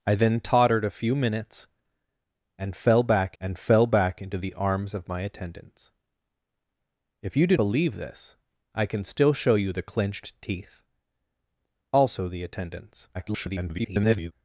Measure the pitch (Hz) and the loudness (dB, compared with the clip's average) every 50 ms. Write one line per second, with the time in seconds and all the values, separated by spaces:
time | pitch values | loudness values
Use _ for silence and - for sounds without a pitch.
0 | _ 101 107 101 110 113 113 113 - - - 123 123 120 113 110 104 104 - - | _ 0 2 4 4 2 2 0 0 2 4 4 4 4 2 0 0 -4 -6 -4
1 | 117 113 131 143 131 113 107 110 - _ - - - _ _ _ _ _ _ _ | -2 -2 0 0 0 -2 -2 -4 -8 _ -18 -20 -20 _ _ _ _ _ _ _
2 | _ _ _ _ _ _ _ _ _ _ _ - 95 98 92 - - 120 110 117 | _ _ _ _ _ _ _ _ _ _ _ -8 -8 -8 -8 0 4 4 4 4
3 | 120 117 110 98 95 92 - _ 92 98 92 - - - 113 107 117 117 113 104 | 4 4 2 2 2 -2 -6 _ -8 -8 -6 -6 2 4 6 6 6 6 4 2
4 | 92 92 - - 101 95 98 92 90 95 - - 98 98 95 95 101 98 104 95 | 2 2 -2 -6 -10 -8 -6 -6 -6 -6 -4 -2 0 0 0 0 -2 -6 -8 -8
5 | - - 90 90 92 101 - - 95 87 85 - - - _ _ - _ _ _ | -8 -6 -6 -6 -6 -8 -8 -8 -12 -10 -10 -14 -18 -20 _ _ -20 _ _ _
6 | _ _ _ _ _ _ _ _ _ _ _ _ _ _ _ _ _ _ _ _ | _ _ _ _ _ _ _ _ _ _ _ _ _ _ _ _ _ _ _ _
7 | _ _ _ _ - 98 - 139 165 175 190 143 107 101 101 139 175 156 104 95 | _ _ _ _ -10 -4 0 2 2 4 4 2 2 2 2 0 -2 -2 -4 -6
8 | 87 - - - - - _ _ _ _ _ _ _ _ _ 110 110 - - 104 | -10 -12 -12 -18 -20 -20 _ _ _ _ _ _ _ _ _ -4 -4 -2 -4 -6
9 | 95 - - - 143 147 147 - - 131 113 104 98 95 92 92 - - - 113 | -6 -6 0 2 4 4 4 2 2 2 2 2 2 -2 -4 -6 -8 -4 -2 -2
10 | 101 101 98 - - - _ _ - - 98 92 101 - _ _ _ _ _ _ | -2 -2 -4 -8 -14 -16 _ _ -8 -8 -8 -8 -8 -16 _ _ _ _ _ _
11 | _ _ _ _ _ _ _ _ _ _ _ _ _ _ _ _ _ _ - 139 | _ _ _ _ _ _ _ _ _ _ _ _ _ _ _ _ _ _ 2 2
12 | 139 123 - - 92 87 90 87 87 87 - - 92 85 82 85 - - _ - | 2 2 0 -4 -6 -6 -6 -8 -8 -8 -8 -8 -8 -8 -8 -12 -14 -16 _ -20
13 | - _ _ 92 - - 107 - - 90 98 90 90 85 80 90 113 - 92 101 | -20 _ _ -12 -6 -6 -6 -6 -4 -6 -4 -4 -4 -4 -4 -6 -6 -2 0 0
14 | 104 113 113 95 85 85 _ _ | 2 2 2 0 -2 -10 _ _